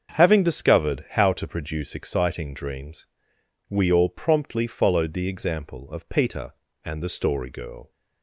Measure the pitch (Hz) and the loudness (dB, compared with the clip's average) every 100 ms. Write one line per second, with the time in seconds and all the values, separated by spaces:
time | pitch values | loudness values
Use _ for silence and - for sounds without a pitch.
0 | _ - 175 208 170 - - 101 76 69 | _ 4 6 6 4 0 4 4 4 -4
1 | - - 98 92 - 87 73 78 73 - | -4 2 2 2 -4 -6 -4 -6 -6 -8
2 | - 98 87 82 73 69 69 67 73 - | -4 0 0 -2 -8 -8 -8 -8 -10 -14
3 | - _ _ _ _ _ _ 101 92 87 | -20 _ _ _ _ _ _ 0 4 4
4 | 90 - - 156 143 117 117 - 104 87 | 4 0 0 0 0 -4 -4 2 2 2
5 | 80 90 90 92 92 80 71 64 69 78 | 0 -2 -4 -2 -4 -4 -6 -14 -10 -12
6 | _ - 127 78 60 _ _ _ - 78 | _ -2 0 -4 -10 _ _ _ -8 -6
7 | 87 - 82 69 64 64 60 58 64 _ | -6 -2 -2 -2 -6 -10 -12 -14 -18 _
8 | _ _ | _ _